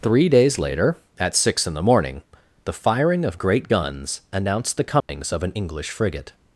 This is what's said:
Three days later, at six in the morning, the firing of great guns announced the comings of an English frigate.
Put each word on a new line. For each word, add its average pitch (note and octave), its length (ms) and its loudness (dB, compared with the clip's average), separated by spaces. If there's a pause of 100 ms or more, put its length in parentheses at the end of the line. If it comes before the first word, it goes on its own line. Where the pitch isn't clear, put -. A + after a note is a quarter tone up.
Three B2+ 280 4
days C3+ 280 6
later, E2 400 0 (220)
at F2+ 160 -2
six - 320 0
in E2 80 -4
the D2+ 80 -4
morning, D#2+ 400 2 (420)
the F2 80 -4
firing D#3 500 0
of G#2+ 140 -4
great F#2+ 320 0
guns C#2 540 -2 (100)
announced G2 460 -2
the - 80 -2
comings D2+ 480 -4
of D#2 100 -4
an F2+ 120 -4
English D#2 340 -6
frigate. D#2+ 440 -6 (220)